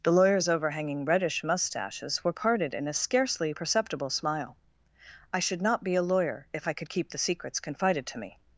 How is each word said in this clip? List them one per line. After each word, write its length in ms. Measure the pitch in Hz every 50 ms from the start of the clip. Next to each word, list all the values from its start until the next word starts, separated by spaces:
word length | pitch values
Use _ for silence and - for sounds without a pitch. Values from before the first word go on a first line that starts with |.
| -
The 80 | 170
lawyer's 380 | 170 180 185 190 202 190 165 175
overhanging 560 | 170 160 151 151 147 156 151 147 143 143 139
reddish 380 | 143 170 190 185 156 - - -
mustaches 800 | 156 175 180 - - - - 98 98 - - - 139 - - -
were 100 | 175 170
parted 400 | - - 226 233 220 170 135 -
in 140 | - 143
a 60 | 147 147
scarcely 600 | - - - - 254 269 254 - - 165 156
perceptible 580 | 151 - 165 - - 170 165 - 156 135 143 131
smile. 460 | - - - 156 156 156 131 - - _ _ _ _ _ _ _ _ _ - - - - - _ -
"I 80 | 185
should 200 | 175 - 190 170
not 220 | 185 214 240 - -
be 120 | 190 180
a 80 | 180 180
lawyer 440 | 175 185 185 175 147 113 - - _ -
if 160 | 156 - 170
I 40 | 151
could 160 | - 160 -
keep 220 | - 185 160 -
the 60 | -
secrets 420 | 151 - - 175 - - 131 - -
confided 480 | - 156 143 - 190 190 180 143 123
to 120 | - - 120
me. 200 | 107 90 - _ _ _ _